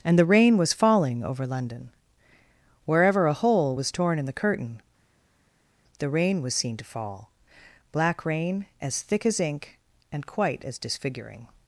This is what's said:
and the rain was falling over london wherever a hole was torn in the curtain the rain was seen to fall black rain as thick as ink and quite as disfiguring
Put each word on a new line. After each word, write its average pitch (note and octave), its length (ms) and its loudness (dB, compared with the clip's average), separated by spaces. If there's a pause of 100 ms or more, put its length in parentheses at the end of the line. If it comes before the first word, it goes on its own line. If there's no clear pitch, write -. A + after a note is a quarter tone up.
and E3+ 140 4
the E3+ 80 8
rain A3 320 6
was E3 160 2
falling D#3+ 500 2
over C3 220 -4
london B2 440 -8 (960)
wherever F3+ 420 4
a D3 60 2
hole E3 420 2
was C3 180 -4
torn E3+ 280 0
in C#3+ 60 -4
the C3+ 80 -6
curtain A#2 480 -4 (1160)
the C#3+ 100 -4
rain E3+ 320 0
was B2+ 140 -4
seen A#2 220 -4
to - 80 -14
fall G#2 440 -12 (640)
black D#3+ 340 0
rain E3+ 400 -4 (160)
as C#3 200 -6
thick - 240 -4
as A3+ 140 0
ink D3 400 -6 (320)
and D3 140 -8
quite F3+ 380 -2
as B2+ 140 -10
disfiguring A#2 680 -10 (220)